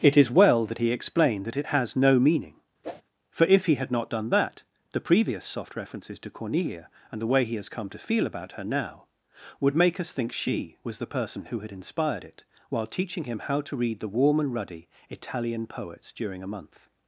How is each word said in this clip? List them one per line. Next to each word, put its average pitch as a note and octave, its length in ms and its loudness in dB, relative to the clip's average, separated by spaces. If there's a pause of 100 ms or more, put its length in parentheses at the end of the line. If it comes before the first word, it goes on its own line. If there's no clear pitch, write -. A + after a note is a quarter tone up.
It - 160 8
is B2 140 6
well B2+ 340 6
that G#2+ 140 -8
he A#2 120 2
explained A#2+ 540 0
that A#2 120 -4
it C#3+ 100 -6
has C3 280 -2
no C3+ 240 6
meaning, B2+ 360 2 (760)
for - 140 2
if F#3 240 6
he D#3 80 4
had B2 160 -4
not A#2+ 180 -2
done A2 200 -4
that, E3+ 340 0 (280)
the B2 80 -2
previous D#3+ 460 2
soft - 300 -8
references G2+ 440 -10
to G#2+ 120 -12
Cornelia A2+ 580 -4 (220)
and A2 100 -6
the A2+ 60 -2
way C3 180 4
he A2 80 -6
has G#2 160 -6
come G#2+ 200 -6
to - 100 -12
feel A3 260 0
about F2+ 280 -8
her G#2 100 -10
now A#2 420 -6 (540)
would C#3 160 2
make E3+ 240 4
us F3+ 120 -6
think B2 200 -4
she D#3+ 520 -4
was A2+ 140 -6
the - 160 -8
person G#2+ 320 -4
who A#2 140 -6
had G#2+ 120 -10
inspired G2+ 520 -4
it - 220 -20 (240)
while A2+ 180 -2
teaching F3+ 380 -4
him A#2 140 -4
how C#3+ 220 -2
to C#3+ 140 -8
read A#2+ 240 -2
the A2 80 -6
warm C#3 320 2
and C#3 160 -2
ruddy F2+ 320 -8 (200)
Italian A#2 600 -6
poets - 440 -10
during G2 300 -6
a F#2+ 60 -8
month. F#2+ 400 -12 (200)